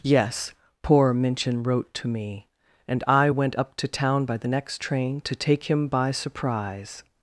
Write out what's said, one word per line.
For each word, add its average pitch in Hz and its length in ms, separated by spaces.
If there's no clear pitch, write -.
Yes, 127 500
poor 139 320
Minchin 127 480
wrote 123 340
to - 120
me, 104 400
and 127 200
I 139 220
went 135 300
up - 200
to - 120
town 139 380
by 117 100
the 123 120
next 131 340
train 135 420
to - 140
take 143 280
him 147 240
by 131 240
surprise. 104 920